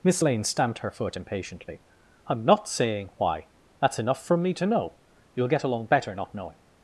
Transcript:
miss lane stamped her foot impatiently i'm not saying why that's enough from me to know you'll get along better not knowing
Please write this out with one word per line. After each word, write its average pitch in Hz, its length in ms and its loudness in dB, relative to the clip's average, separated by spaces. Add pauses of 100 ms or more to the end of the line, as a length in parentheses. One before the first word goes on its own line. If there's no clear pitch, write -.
miss 180 200 4
lane 127 220 2
stamped 117 360 0
her 104 120 -6
foot - 260 -6
impatiently 90 640 -10 (460)
i'm 117 180 -2
not 196 240 4
saying 104 480 0
why 80 300 -2 (340)
that's - 180 0
enough 120 260 -2
from 170 180 2
me 185 120 0
to 180 120 -2
know 185 300 0 (380)
you'll 123 120 0
get 143 160 2
along 120 240 -2
better 120 280 2
not 95 220 -8
knowing 92 220 -10 (280)